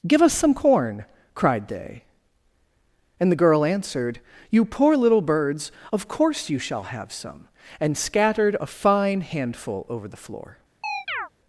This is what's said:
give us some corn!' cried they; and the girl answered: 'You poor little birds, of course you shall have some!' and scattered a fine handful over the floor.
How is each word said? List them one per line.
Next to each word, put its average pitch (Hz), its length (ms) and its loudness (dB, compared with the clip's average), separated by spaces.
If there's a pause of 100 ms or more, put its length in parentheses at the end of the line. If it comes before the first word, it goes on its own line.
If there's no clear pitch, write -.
give 294 140 6
us 339 120 6
some 294 200 2
corn!' 131 520 2 (280)
cried 117 340 0
they; - 360 -12 (1160)
and 185 120 4
the 165 80 2
girl 156 240 6
answered: 147 560 -4 (300)
'You 220 160 4
poor 285 320 2
little 226 240 4
birds, 151 500 -2 (200)
of 208 160 -4
course 302 420 -2
you 147 80 -2
shall 117 260 -6
have 101 280 -10
some!' - 380 -16 (320)
and 151 160 0
scattered 214 640 0
a 139 60 -6
fine 196 560 0
handful 120 640 -6
over 107 180 -10
the 95 100 -16
floor. - 420 -16 (880)